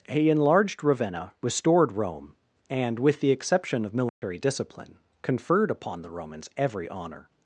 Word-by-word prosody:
He 155 Hz, +1 st, +3 dB
enlarged 155 Hz, +6 st, +4 dB
Ravenna, 115 Hz, -10 st, -1 dB
restored 160 Hz, -, +3 dB
Rome, 80 Hz, -9 st, -6 dB, 0.4 s
and, 125 Hz, -4 st, -2 dB
with 145 Hz, +2 st, +3 dB
the 140 Hz, -2 st, +3 dB
exception 135 Hz, -, 0 dB
of 105 Hz, -, -9 dB
military 120 Hz, -7 st, -4 dB
discipline, 135 Hz, 0 st, -5 dB, 0.2 s
conferred 170 Hz, -, +1 dB
upon 90 Hz, -1 st, -8 dB
the 85 Hz, 0 st, -15 dB
Romans 80 Hz, -2 st, -12 dB
every 140 Hz, 0 st, -2 dB
honor. -, -, -13 dB
130 Hz, 145 wpm, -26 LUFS, 95-150 Hz, 0.4 s, enlarged